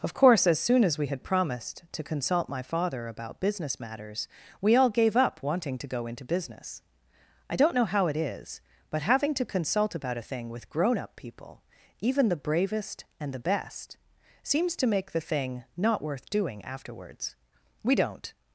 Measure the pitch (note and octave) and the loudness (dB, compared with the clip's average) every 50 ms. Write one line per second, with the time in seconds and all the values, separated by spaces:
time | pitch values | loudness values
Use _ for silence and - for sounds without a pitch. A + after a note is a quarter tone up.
0 | - E3+ - - C4+ B3+ A#3 A3+ - F3+ D#3+ - - - B3 B3+ A3+ E3+ C#3+ D3+ | -6 -6 2 8 8 10 10 8 6 4 2 2 2 4 4 4 4 4 2 0
1 | D3+ C3+ C#3+ B2 - - F#3+ F#3 F3+ D3 B2 A#2+ - - - - - _ - - | -2 -2 -4 -6 -2 0 0 0 2 0 -2 -6 -8 -12 -14 -16 -16 _ -10 -10
2 | D3+ - D#3+ D3 - - F#3 F3 - - - B2+ B2+ - - E3 F3+ F3 C#3 A#2+ | -6 -4 -4 -2 0 0 0 0 -2 -2 -6 -8 -6 -4 -2 -2 -2 -2 -2 -4
3 | A#2 A#2 A2 - A#2 A2+ - _ - G3+ G3+ - E3 C3+ - _ A#2+ A2 A2 A2 | -6 -8 -8 -8 -10 -10 -8 _ -2 -2 -2 -2 -6 -6 -6 _ -8 -8 -8 -10
4 | G#2+ G#2+ G#2+ - - _ - - - - - - - G#3+ A3+ B3+ C4 A#3+ - A#3 | -10 -10 -8 -10 -10 _ -14 -20 -20 -20 -12 -2 2 4 6 6 6 4 4 2
5 | A3+ A3 A3 A#3+ C4 - - - - C#3 D#3+ F#3 - D3+ C3 B2 - B2+ C3 B2 | 2 4 4 4 2 2 0 -4 -4 -2 -2 -2 -2 -4 -6 -6 -6 -4 -4 -4
6 | A#2 A#2 A#2 - B2 B2 D#3+ F#3 - - A2 - - - - - _ _ _ _ | -4 -4 -8 -10 -4 -2 -2 -2 -2 -6 -14 -14 -14 -16 -16 -16 _ _ _ _
7 | _ _ _ _ _ _ _ _ _ _ - F3 C#4 E4+ E4+ B3 A#3 E3 F3+ G3+ | _ _ _ _ _ _ _ _ _ _ 2 4 4 4 4 2 0 2 2 2
8 | F#3+ E3 C3+ D3+ D#3+ B2 G2+ D#2 A#1 - - - _ _ _ _ _ _ - D#3 | 2 2 0 0 -2 -2 -4 -6 -10 -12 -16 -16 _ _ _ _ _ _ -4 -4
9 | C#3 F3 B3+ C4 C#4+ D#4 C#4+ - B3 - - F#3 D#3+ - - G#3 G#3+ G#3 - D#3 | 2 2 2 2 2 0 0 -2 -2 0 0 -2 -2 0 0 0 0 0 -2 -4
10 | - B2+ A#2+ A#2+ A2 - C3+ B2 A#2 A#2 A2+ A#2 - _ - D3+ F3+ A3+ B3 F#3 | -4 -4 -4 -4 -6 -6 -8 -6 -6 -8 -8 -10 -12 _ 0 2 2 2 2 0
11 | A2+ - _ - - A#2+ - - - - D2+ - _ _ _ _ _ _ _ _ | -2 -6 _ -14 -14 -14 -12 -14 -18 -18 -18 -20 _ _ _ _ _ _ _ _
12 | - A#3+ C4 C#4 C4 G#3+ F3+ D3 - D3+ D3+ E3+ F#3+ F#3 G#3+ A3 G3+ - - - | -2 0 2 4 4 4 2 0 0 0 2 2 2 0 -2 -6 -6 -8 -14 -14
13 | - _ _ _ D3+ C#3 B2+ B2 A#2+ E3+ G3+ F3 - - - - - _ - _ | -16 _ _ _ -6 -6 -6 -4 0 0 0 0 -2 -8 -14 -16 -16 _ -18 _
14 | _ _ _ _ _ _ _ _ _ - - D4+ F4+ F4 - - C4+ A#3 G#3 G3 | _ _ _ _ _ _ _ _ _ 0 0 2 2 0 0 0 0 2 2 0
15 | F#3+ - - E3 - - D#3+ D3 C3+ B2+ B2+ B2 A#2+ _ _ E3+ F#3 A3+ A3+ - | 0 0 -4 -4 -2 0 -2 0 0 -2 -6 -8 -10 _ _ 0 0 0 0 0
16 | - D3+ C#3+ B2+ - - - G#3+ G3 C3+ G#2+ G#2 - A#2 C3 C3 - - A2+ G2+ | -2 -6 -6 -6 -6 -2 0 0 0 0 -4 -8 -10 -10 -10 -10 -10 -12 -12 -12
17 | F#2 D2 C2+ _ - - - _ _ _ _ _ _ _ _ _ - A3+ A3+ G#3 | -12 -14 -12 _ -10 -10 -10 _ _ _ _ _ _ _ _ _ 0 2 2 2
18 | D3+ A2 F#2+ - - - _ _ _ _ | 2 0 -2 -12 -14 -16 _ _ _ _